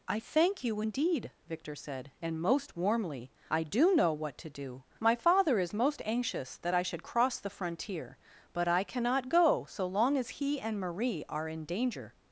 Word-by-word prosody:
"I 210 - 0
thank 320 - +2
you 220 -3 -1
indeed," 270 - 0
Victor 160 -2 -7
said, 135 -2 -8
"and 165 -1 -3
most 250 +4 +1
warmly. 175 - -1 0.2
I 160 +1 +2
do 285 - +4
know 170 - +5
what 150 -3 -5
to 160 - -9
do. 135 -3 -10 0.2
My 225 +1 +5
father 340 - +4
is 180 0 -1
most 265 +7 +1
anxious 220 - -2
that 175 +1 -1
I 180 - +4
should 175 -2 -4
cross 245 +2 +1
the 200 - -5
frontier, 170 - -6 0.4
but 175 0 0
I 175 +2 +4
cannot 250 +3 0
go 335 0 +5
so 190 -3 -3
long 225 +10 +2
as 250 -3 -1
he 285 0 -2
and 215 -2 -3
Marie 185 0 -2
are 155 +1 -3
in 160 0 -6
danger." 225 +10 -3
200 Hz, 190 wpm, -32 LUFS, 160-250 Hz, 0.4 s, know